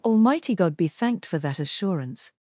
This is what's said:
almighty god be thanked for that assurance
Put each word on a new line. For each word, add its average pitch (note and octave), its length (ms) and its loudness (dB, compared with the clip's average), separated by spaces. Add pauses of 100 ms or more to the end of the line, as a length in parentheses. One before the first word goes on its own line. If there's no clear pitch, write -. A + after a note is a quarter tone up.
almighty A#3 520 4
god E3+ 240 2
be E3 100 2
thanked A#3 380 -4
for D#3+ 140 -4
that C#3+ 200 -4
assurance D3+ 720 -6 (160)